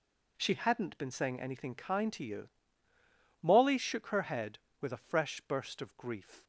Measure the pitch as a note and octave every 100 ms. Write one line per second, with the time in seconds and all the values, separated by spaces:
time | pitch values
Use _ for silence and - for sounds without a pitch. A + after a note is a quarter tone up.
0 | _ _ _ _ - F#3+ A3+ A#3+ F#3 -
1 | C3 - C3+ B2+ C3 C3 C3+ A#2+ - F#3+
2 | A3 - B2 G2+ G#2+ _ _ _ _ _
3 | _ _ _ _ D#3+ G#3 C4+ C4+ - -
4 | - G3+ E3 B2+ G#2+ - _ _ C3+ B2
5 | - E3 D3 - _ C3+ - - A#2+ -
6 | B2 G#2+ - -